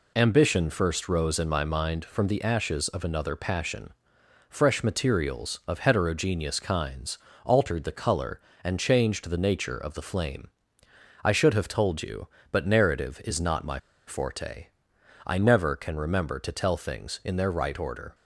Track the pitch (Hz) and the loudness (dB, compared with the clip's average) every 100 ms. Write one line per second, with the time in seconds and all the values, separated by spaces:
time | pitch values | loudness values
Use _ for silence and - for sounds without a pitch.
0 | _ 113 117 104 156 95 80 - 92 - | _ 4 6 6 6 4 0 2 0 0
1 | - 85 80 78 80 76 76 78 80 82 | 0 0 2 0 0 0 0 0 0 -4
2 | - - 98 104 110 113 - 76 - 92 | -4 -2 0 0 0 -2 -2 -4 -4 -4
3 | 85 78 78 71 - 87 - 104 101 - | -2 -2 -4 -4 -2 -2 -4 -8 -12 -20
4 | _ _ _ _ _ - 147 - 113 - | _ _ _ _ _ 2 4 4 0 0
5 | 131 98 71 62 57 - - 85 135 113 | 2 2 0 -4 -8 -8 -6 0 2 2
6 | 85 80 95 87 73 - - 92 73 65 | 2 0 -2 -2 -4 -6 -2 -2 -2 -8
7 | - - - - - 127 135 85 73 - | -12 -12 -16 -12 2 2 2 -4 -6 -2
8 | 120 87 60 - _ _ - 92 - 123 | 0 0 -2 -8 _ _ -4 -2 2 4
9 | 113 101 - 85 98 98 - 64 73 - | 4 0 -4 0 2 0 -2 -6 -8 -8
10 | - 95 76 71 - _ _ _ _ - | -4 -2 -2 -6 -14 _ _ _ _ -20
11 | - - 110 104 156 107 - - 101 78 | -20 -2 0 6 6 4 0 2 2 0
12 | - 52 - _ _ 101 82 110 95 69 | -6 -10 -12 _ _ -2 4 4 4 2
13 | 67 67 - 76 85 80 73 67 _ _ | -4 -8 -8 -2 0 -2 -4 -8 _ _
14 | - - 67 - - - - _ _ _ | -12 -6 -6 -6 -10 -12 -18 _ _ _
15 | _ - - 92 107 117 78 69 - 78 | _ -14 -4 2 6 6 4 -2 -6 -4
16 | 78 95 80 67 - - 98 85 - 57 | 0 0 0 -4 -6 -2 -2 0 -4 -8
17 | 50 - - 90 95 85 69 69 73 58 | -8 -8 -4 0 0 0 -2 -4 -8 -8
18 | - _ | -14 _